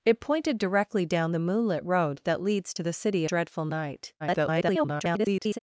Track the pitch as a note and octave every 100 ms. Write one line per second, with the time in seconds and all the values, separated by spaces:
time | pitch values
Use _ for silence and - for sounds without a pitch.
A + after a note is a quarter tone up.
0 | - A3+ - D#4 D#4+ A#3 F#3+ G3+ G#3 G#3
1 | E3 E3+ E3 E3 E3+ G#3 A#3 D#3+ F3 F3+
2 | D#3 C#3+ - E3 F#3+ G3+ - - E3+ E3
3 | A3 F#3+ D#3 F3 E3+ - D#3 D#3 D3+ -
4 | - _ D#3+ E3+ D3 D#3+ - G3 D4 D3
5 | E3+ E3+ G#3 G3 G#3+ - _